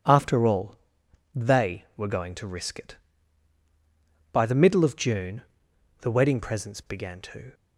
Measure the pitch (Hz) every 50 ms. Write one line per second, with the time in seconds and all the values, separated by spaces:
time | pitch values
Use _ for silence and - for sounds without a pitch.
0 | _ - 139 143 - - - 120 117 110 104 92 - - - _ _ _ _ _
1 | _ _ _ _ _ _ _ 131 113 120 131 127 113 92 87 98 _ _ _ -
2 | 104 101 101 92 87 90 87 - - 98 90 87 - - - - - - - -
3 | _ _ _ _ _ _ _ _ _ _ _ _ _ _ _ _ _ _ _ _
4 | _ _ _ _ _ _ - 123 113 113 127 135 165 190 - 190 165 147 - -
5 | - 127 110 98 90 92 98 123 - _ _ _ _ _ _ _ _ _ _ _
6 | - 123 110 123 139 147 135 117 - - 117 104 - 104 101 - - _ 101 92
7 | 98 92 90 92 - - - - 123 131 - _ _ _ _